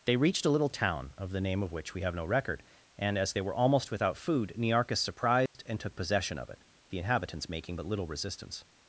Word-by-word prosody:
They 120 - +5
reached 155 +9 +4
a - - +6
little 150 0 +4
town, 70 - -1
of 95 -1 -7
the 95 -1 -2
name 95 +1 0
of 95 -4 -3
which 80 -1 -7
we 90 - -6
have 90 -1 -1
no 85 -2 -4
record, - - 0 0.3
and 100 0 +1
as 95 0 +1
they 100 - 0
were 95 - -3
almost 125 +1 +4
without 95 -4 +1
food 130 - 0
Nearchus 115 -1 +3
surprised 125 +2 +2
and 110 -2 -4
took - - -7
possession - - 0
of - - -10
it, - - -13 0.3
the - - -5
inhabitants - - -1
making 85 +1 -6
but 85 - -7
little 100 -2 -2
resistance. 75 -3 -6
100 Hz, 230 wpm, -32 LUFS, 90-125 Hz, 0.3 s, a